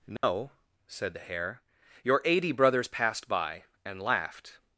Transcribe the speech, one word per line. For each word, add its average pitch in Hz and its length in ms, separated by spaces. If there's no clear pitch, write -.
"No," 107 420
said 95 260
the 85 80
Hare. 90 420
:Your 131 180
eighty 170 300
brothers 127 340
passed 113 400
by, 85 380
and 95 180
laughed. 98 580